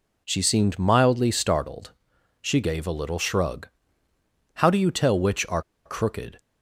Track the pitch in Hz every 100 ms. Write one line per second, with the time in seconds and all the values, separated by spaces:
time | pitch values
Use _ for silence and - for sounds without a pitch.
0 | _ _ - 98 90 110 101 92 92 120
1 | 127 120 120 - - 80 69 - - _
2 | _ _ _ _ - 143 92 80 85 78
3 | 73 85 - 98 78 64 - _ _ _
4 | _ _ _ _ _ - 160 196 190 -
5 | 139 95 95 98 - 85 - _ _ -
6 | 113 - 113 - _ _